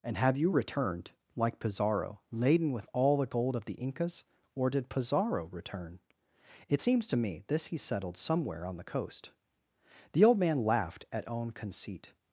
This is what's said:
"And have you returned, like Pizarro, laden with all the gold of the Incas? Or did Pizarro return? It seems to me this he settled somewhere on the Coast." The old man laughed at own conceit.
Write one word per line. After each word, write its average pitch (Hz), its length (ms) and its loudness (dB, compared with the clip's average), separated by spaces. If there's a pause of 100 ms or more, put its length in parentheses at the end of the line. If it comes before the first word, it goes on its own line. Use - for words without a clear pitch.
"And 110 140 -4
have 131 200 4
you 165 140 2
returned, 120 640 0 (220)
like 117 240 0
Pizarro, 104 640 -2 (100)
laden 143 420 4
with 107 200 -6
all 135 240 4
the 139 100 0
gold 123 300 0
of 107 80 -4
the 95 100 -8
Incas? 151 500 -4 (300)
Or 131 160 2
did 131 180 -2
Pizarro 143 580 0
return? 87 540 -10 (680)
It 139 140 2
seems 247 280 2
to - 80 0
me 101 320 -2
this 156 180 0
he 170 120 -6
settled 95 380 -4
somewhere 110 480 -2
on 90 120 -6
the 85 80 -12
Coast." - 460 -6 (840)
The 170 100 8
old 226 140 8
man 160 260 2
laughed 107 480 0
at 113 160 -4
own 117 240 -4
conceit. - 640 -8 (180)